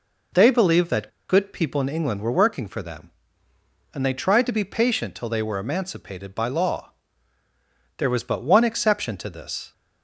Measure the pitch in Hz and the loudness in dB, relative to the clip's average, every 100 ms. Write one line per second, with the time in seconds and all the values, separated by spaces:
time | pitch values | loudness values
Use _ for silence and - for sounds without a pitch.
0 | _ _ _ - 233 254 185 165 175 113 | _ _ _ 4 4 6 4 2 2 -2
1 | - _ - 190 196 - 156 147 135 160 | -4 _ 0 0 0 -4 -2 0 -2 -2
2 | 151 101 110 139 214 - 107 113 85 78 | -2 -2 -2 2 0 -2 -8 -8 -8 -12
3 | - _ _ _ _ _ _ _ _ 151 | -16 _ _ _ _ _ _ _ _ -4
4 | 135 131 - 214 254 214 202 - 247 220 | -4 -2 2 2 2 -2 -4 0 0 0
5 | 101 - 117 113 110 101 107 170 185 104 | -6 -6 -4 -2 -2 -4 -4 -6 -6 -12
6 | - 92 98 98 117 147 180 101 - _ | -12 -12 -8 -4 -2 0 -2 -4 -10 _
7 | _ _ _ _ _ _ _ _ _ - | _ _ _ _ _ _ _ _ _ -4
8 | 131 123 - 101 127 202 233 - 220 208 | -2 -2 2 2 6 6 4 0 0 0
9 | - 98 104 87 69 - - _ _ _ | -4 -8 -8 -10 -12 -14 -14 _ _ _